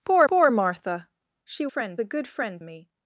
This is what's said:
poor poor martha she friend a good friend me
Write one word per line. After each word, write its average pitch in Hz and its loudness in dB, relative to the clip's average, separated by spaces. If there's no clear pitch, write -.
poor 359 4
poor 339 4
martha 180 -2
she - -8
friend 220 -8
a 226 -4
good 277 -6
friend 190 -10
me 165 -18